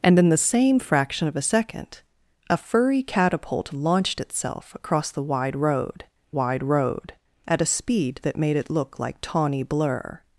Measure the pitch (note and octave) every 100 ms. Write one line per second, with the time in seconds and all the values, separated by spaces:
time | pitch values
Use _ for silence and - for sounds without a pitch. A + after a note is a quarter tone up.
0 | F3+ F3+ F3 D#3+ - A#3 C4 C4 - D3
1 | C#3 - D#3+ C#3 - A3 A3 - - -
2 | _ _ _ _ _ E3+ - A3+ B3+ C4+
3 | C4 - F3+ E3 - - - C#3 D#3 F#3
4 | G3 - - - - - - - - D#3
5 | - - C#3+ C3+ C3+ C3+ D3+ C#3 - -
6 | - _ _ D3 B2+ B2+ C3 D3 B2+ -
7 | - - _ _ - E3 E3 - - A#3
8 | C3 C3+ D3 - D3+ D3 - D#3 C3+ -
9 | A#2+ - - E3+ D3+ C#3 C3 D3+ D3 B2+
10 | G1+ - _